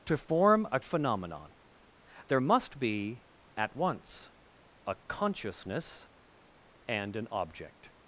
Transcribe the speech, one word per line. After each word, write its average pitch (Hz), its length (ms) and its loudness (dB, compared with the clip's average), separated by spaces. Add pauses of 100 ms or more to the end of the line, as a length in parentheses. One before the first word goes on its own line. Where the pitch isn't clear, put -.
To 156 120 2
form 208 540 6
a 135 80 2
phenomenon, 92 720 -2 (760)
there 135 120 4
must 160 400 2
be 110 440 -2 (340)
at 107 180 0
once - 540 -4 (560)
a 98 100 -2 (120)
consciousness - 1000 -4 (800)
and 104 280 -2
an 110 140 -4
object. 82 640 -8 (140)